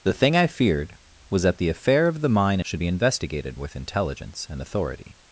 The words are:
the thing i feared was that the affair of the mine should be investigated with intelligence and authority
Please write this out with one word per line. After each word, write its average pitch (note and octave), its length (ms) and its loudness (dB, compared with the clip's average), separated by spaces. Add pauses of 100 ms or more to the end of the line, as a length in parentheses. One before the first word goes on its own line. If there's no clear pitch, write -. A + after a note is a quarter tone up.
the F#2+ 100 2
thing C#3+ 220 2
i F3 120 4
feared D#2+ 480 0 (340)
was F#2+ 140 2
that F2+ 160 2
the E2+ 100 2
affair C#3 380 2
of D#3+ 140 -2
the D3 80 0
mine G2 320 4
should - 200 -4
be E2+ 100 -2
investigated D#2 680 -2
with C#2 180 -10
intelligence C#2 760 -6
and C2+ 100 -8
authority D2 580 -6 (140)